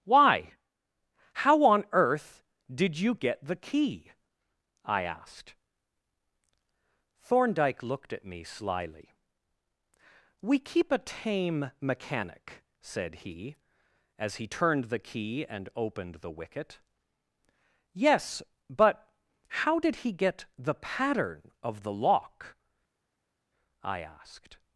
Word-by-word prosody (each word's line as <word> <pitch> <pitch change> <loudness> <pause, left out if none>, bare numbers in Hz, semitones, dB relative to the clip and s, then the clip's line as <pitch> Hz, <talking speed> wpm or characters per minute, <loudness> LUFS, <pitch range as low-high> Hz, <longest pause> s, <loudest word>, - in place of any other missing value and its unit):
"Why, 275 +8 +7 0.8
how 295 +2 +6
on 210 -6 +8
earth 175 -5 +2 0.3
did 165 +2 0
you 230 +6 +2
get 135 - -3
the 180 - -3
key?" 285 - -2 0.7
I - - 0
asked. - - -10 1.7
Thorndyke 210 - +2
looked 135 +3 -7
at - - -9
me 90 -3 -13
slyly. 90 -3 -7 1.3
"We 275 +9 +3
keep 340 +4 0
a 270 - +5
tame 175 - -3
mechanic," 130 -2 -6 0.2
said - - -8
he, 125 - -12 0.6
as 105 -1 -4
he 115 - -8
turned 150 - +1
the 120 0 -4
key 115 +8 -6
and 100 -3 -10
opened 100 -6 -6
the 85 +2 -12
wicket. 80 +1 -12 1.1
"Yes, - - +3 0.3
but 215 +8 +4 0.5
how 315 +2 +3
did 325 -2 +1
he 245 - -3
get 190 -1 -1
the 145 +3 -2
pattern 275 +2 -2
of 105 -3 -7
the 105 - -4
lock?" 100 - 0 1.2
I - - -5
asked. - - -19
150 Hz, 110 wpm, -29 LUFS, -, 1.7 s, on